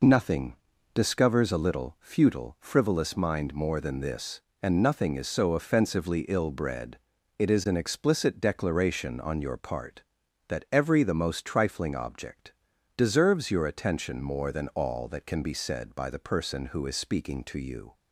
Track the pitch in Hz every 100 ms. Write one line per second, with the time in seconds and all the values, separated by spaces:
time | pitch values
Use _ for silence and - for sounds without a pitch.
0 | 131 131 - 78 64 - _ _ _ -
1 | 107 - 127 120 107 85 85 71 64 -
2 | - - 143 67 60 - - 143 107 85
3 | 78 - 85 78 73 73 78 78 71 67
4 | 69 58 - - _ _ 98 87 127 147
5 | 87 67 62 - 92 82 - 113 107 98
6 | 87 85 - 95 80 69 71 62 60 55
7 | _ _ _ - 104 107 101 87 82 -
8 | 147 160 - - 107 - 92 82 92 -
9 | 71 62 76 78 69 60 - 78 60 -
10 | _ _ _ _ _ 80 - 135 147 156
11 | 107 82 82 - - 113 107 - 82 67
12 | 60 - - - - _ _ _ _ -
13 | 120 135 185 190 - 92 76 - 104 78
14 | - 62 69 69 71 76 71 - 67 60
15 | 60 76 - 82 78 69 - 62 55 -
16 | 65 69 - 90 - 67 67 82 67 -
17 | - 90 71 67 - 76 65 58 52 _
18 | _